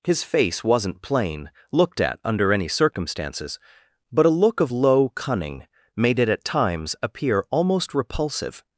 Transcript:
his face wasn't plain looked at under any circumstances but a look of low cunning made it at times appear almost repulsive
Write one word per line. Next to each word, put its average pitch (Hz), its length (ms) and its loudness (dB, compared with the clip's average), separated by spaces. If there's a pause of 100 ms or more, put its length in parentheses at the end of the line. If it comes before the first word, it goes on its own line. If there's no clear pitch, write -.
his 175 200 0
face 117 400 0
wasn't 110 380 0
plain 82 500 -4 (200)
looked 170 300 0
at 71 220 -2
under 104 280 0
any 98 160 0
circumstances 78 920 -4 (520)
but 156 140 4
a 165 40 6
look 180 300 2
of 131 140 0
low 131 380 4
cunning 78 560 -6 (300)
made 120 240 2
it 117 100 2
at 104 160 -2
times 85 580 -2
appear 110 480 -2
almost 180 420 0
repulsive 139 720 -4 (140)